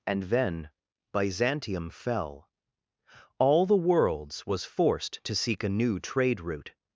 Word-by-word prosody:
And 100 -1 -1
then 90 -7 -1 0.4
Byzantium 100 - -1
fell, 85 - -5 0.9
all 150 +7 +5
the 210 +2 +5
worlds 170 - +1
was - - -3
forced - - 0
to 110 - -4
seek 115 +3 0
a 105 - 0
new 105 0 0
trade 130 -1 0
route. 85 -4 -8
105 Hz, 130 wpm, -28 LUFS, 85-130 Hz, 0.9 s, all